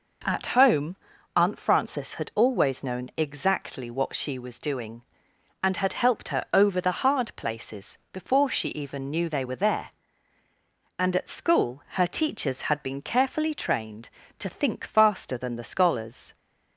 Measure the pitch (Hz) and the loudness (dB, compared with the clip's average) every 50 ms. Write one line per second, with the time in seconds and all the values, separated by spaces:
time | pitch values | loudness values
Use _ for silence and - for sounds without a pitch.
0 | _ _ _ _ - - 185 - - - - 247 269 254 180 143 147 156 190 _ | _ _ _ _ -2 -2 -2 -2 -4 0 6 6 6 6 6 2 0 -4 -8 _
1 | _ _ - _ _ _ _ 180 170 202 202 - - - 190 156 - - - 147 | _ _ -20 _ _ _ _ 2 2 2 0 -2 2 4 4 4 2 0 -4 -4
2 | 135 - - - 156 - _ 208 233 262 254 202 151 135 131 - - 131 123 123 | -4 -6 -4 -6 -6 -4 _ 2 2 4 4 2 2 2 2 -2 -4 -4 -4 -4
3 | 123 127 _ - 160 143 143 139 - 190 196 - _ - - - 123 117 120 131 | -6 -6 _ -4 -4 -2 -4 -2 0 0 0 0 _ -10 -8 -8 -8 -6 -2 -2
4 | 135 - - - - 151 135 127 120 123 120 - - 151 139 127 117 107 113 120 | -2 -2 -2 -4 -4 -4 -4 -6 -6 -8 -10 -6 -4 -4 -2 -2 -4 -8 -10 -14
5 | _ _ _ _ _ _ _ _ _ _ _ _ - 190 185 - 196 190 - - | _ _ _ _ _ _ _ _ _ _ _ _ 0 0 0 0 -2 -2 0 2
6 | - 247 226 - - - 143 131 - _ - 190 202 202 175 180 - 185 180 - | 2 2 2 2 -4 -4 -4 -4 -2 _ 4 4 4 4 2 0 0 0 -2 2
7 | - 269 285 277 240 - _ - - 120 113 113 - - 110 101 95 - - _ | 0 2 2 2 -2 -4 _ -6 -4 -4 -4 -4 -8 -8 -8 -10 -10 -12 -14 _
8 | _ _ - 185 _ - 262 277 285 254 - - - 147 - 156 143 135 - 139 | _ _ -12 -12 _ 0 2 2 2 2 0 -2 -2 -2 -4 -4 -6 -4 -6 -6
9 | 135 139 147 165 170 165 151 139 131 120 127 127 185 214 170 101 71 - _ _ | -4 -2 -2 -2 -2 0 -2 -2 -2 -4 -2 0 2 2 2 0 -4 -8 _ _
10 | _ _ _ _ _ _ _ _ _ _ _ _ _ _ _ _ _ _ _ - | _ _ _ _ _ _ _ _ _ _ _ _ _ _ _ _ _ _ _ -2
11 | 185 185 180 - - - - - _ - 349 269 139 120 127 147 _ _ - - | 0 2 0 0 -2 -2 -6 -2 _ 4 4 4 4 0 -4 -10 _ _ 0 0
12 | 180 170 - - 311 302 - - - 143 127 - - - 147 143 _ 131 135 139 | 0 0 2 -2 -2 -2 -2 -2 -2 -2 -2 -2 -2 -2 -2 -2 _ -8 -8 -8
13 | - - - 247 269 262 - 311 311 320 294 - - - 147 117 110 110 107 107 | -8 -2 0 0 0 0 -2 -4 -2 -2 -4 -4 -2 -2 -2 -2 -2 -8 -12 -14
14 | 120 - _ - - - _ _ - 190 - - - 254 160 - - - - 214 | -14 -16 _ -20 -20 -20 _ _ -8 -8 -2 -2 -2 -2 -2 -4 -10 0 4 6
15 | 220 214 196 - - - 131 117 127 123 120 117 117 - - - 185 175 143 117 | 6 6 4 0 -6 -6 -4 -4 -2 -4 -4 -4 -4 -4 2 2 2 4 4 0
16 | 110 117 120 - - - - _ _ _ _ _ _ _ _ | -4 -6 -6 -6 -6 -8 -8 _ _ _ _ _ _ _ _